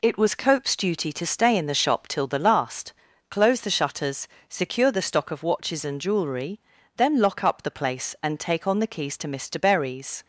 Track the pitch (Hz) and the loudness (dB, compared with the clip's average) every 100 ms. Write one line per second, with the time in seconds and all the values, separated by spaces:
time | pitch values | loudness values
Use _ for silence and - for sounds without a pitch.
0 | 226 226 214 - 262 269 - - 190 160 | 2 2 0 2 4 4 2 -2 -2 -2
1 | 156 - 170 - 233 214 151 143 - 123 | -4 -4 -6 2 4 4 2 0 2 0
2 | - - 135 139 185 202 117 - - _ | 0 -4 0 2 4 2 0 -8 -14 _
3 | _ _ _ 202 214 262 202 - 147 - | _ _ _ 2 4 4 -2 0 0 0
4 | 139 139 - - _ - 180 - 262 202 | -4 -4 -12 -18 _ -6 -4 2 2 2
5 | - 156 - 151 165 - - 160 147 143 | 0 -2 -2 -4 -2 -2 -2 -6 -6 -4
6 | 180 214 156 127 143 208 _ _ _ - | -2 0 0 -4 -6 -10 _ _ _ 0
7 | 262 285 202 - 190 - - - 135 127 | 2 4 2 4 0 0 -6 -4 -4 -4
8 | - - 151 151 - 165 196 196 220 - | -8 -4 -4 -4 -2 -2 0 0 -2 -4
9 | 143 - 151 135 - 170 196 190 135 131 | -8 -6 -8 -8 -8 0 2 2 0 -6
10 | 135 - | -12 -14